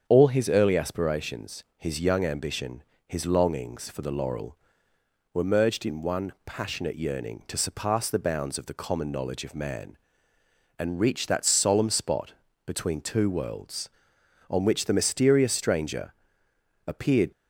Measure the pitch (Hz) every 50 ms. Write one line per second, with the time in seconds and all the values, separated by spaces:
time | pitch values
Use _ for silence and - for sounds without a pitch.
0 | _ _ 120 131 143 135 127 135 117 82 76 101 104 101 92 85 73 - - -
1 | 85 78 76 76 76 - - 57 53 50 - - - _ _ _ - 85 73 76
2 | 85 90 92 95 95 80 73 73 - 73 - - 67 64 62 64 _ _ _ _
3 | _ _ - 85 - 87 90 90 87 85 80 67 62 60 60 60 - - - -
4 | 71 73 69 71 67 64 62 55 52 57 - _ _ _ _ _ _ _ _ _
5 | _ _ _ _ _ _ _ 90 87 95 104 104 110 113 - - - - 76 78
6 | 78 87 90 92 98 92 - _ _ - - - 104 92 - - 90 78 - 76
7 | 80 73 69 65 60 57 55 55 - - - - - - - - - 104 107 113
8 | 113 - - 104 - 85 80 76 71 69 69 - 69 - - - - - 92 82
9 | 76 73 71 67 65 64 65 - - - - 78 73 71 65 55 50 50 - _
10 | _ _ _ _ _ _ _ _ _ _ _ _ _ _ _ - 85 85 87 87
11 | 101 131 - - - - 95 - - - - - - 101 101 107 110 110 - -
12 | - - 76 - - - - _ _ _ _ _ _ - 90 - - 90 80 73
13 | - - - 113 104 101 90 82 65 57 55 50 50 - - - - - _ _
14 | _ _ _ _ _ _ _ _ _ _ - 92 95 107 104 - - - 98 98
15 | - - - - 127 135 139 139 131 117 - - - 117 95 80 78 69 69 58
16 | 50 - _ _ _ _ _ _ _ _ _ _ _ _ _ _ _ - - _
17 | - 147 139 120 90 76 _ _ _